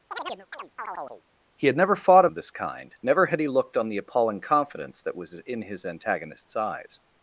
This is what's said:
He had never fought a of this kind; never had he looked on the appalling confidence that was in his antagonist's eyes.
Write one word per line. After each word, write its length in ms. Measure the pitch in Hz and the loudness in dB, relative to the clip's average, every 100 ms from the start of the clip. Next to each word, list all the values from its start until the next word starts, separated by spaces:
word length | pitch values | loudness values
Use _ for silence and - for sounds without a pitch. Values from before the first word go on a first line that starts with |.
| _ 339 311 202 196 285 339 - 220 175 139 104 _ _ _ _ | _ -10 -8 -10 -12 -16 -14 -12 -10 -10 -12 -14 _ _ _ _
He 100 | 143 | 2
had 100 | 131 | 4
never 180 | 190 | 2
fought 300 | 196 - 185 | 2 8 8
a 60 | 180 | 8
of 80 | |
this 160 | 117 - | 0 -10
kind; 440 | - 90 65 65 - | -8 -8 -8 -16 -6
never 240 | 120 156 175 | 2 4 4
had 140 | 156 | 2
he 80 | 151 | 2
looked 300 | 131 - 123 | 0 0 -2
on 100 | 110 | -2
the 80 | 101 | -4
appalling 460 | - 127 113 101 | -2 0 0 -2
confidence 600 | - 147 139 - 69 - | 0 0 0 -8 -12 -8
that 140 | 80 90 | -8 -8
was 240 | 82 85 | -12 -14
in 220 | - 117 | -10 -10
his 240 | 98 98 92 | -8 -10 -10
antagonist's 680 | 85 110 90 78 67 - | -8 -4 -4 -6 -16 -8
eyes. 460 | 113 107 80 - - _ _ | -6 -4 -6 -14 -20 _ _